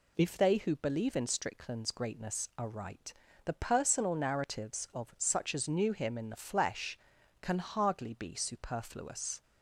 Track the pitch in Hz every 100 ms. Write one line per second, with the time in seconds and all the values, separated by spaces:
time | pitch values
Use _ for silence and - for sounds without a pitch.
0 | _ - 175 - 190 214 - 151 147 139
1 | 247 143 120 - - - - 117 110 -
2 | 117 110 110 - - - 117 110 95 -
3 | - - - - - - - 240 277 -
4 | 202 160 139 139 139 - 107 - - 127
5 | 117 - - 180 - 147 - 160 214 202
6 | 117 117 110 - - 196 113 - - -
7 | - _ _ _ - 180 175 214 202 -
8 | 113 113 90 - - 117 - 117 - -
9 | - - - - _ _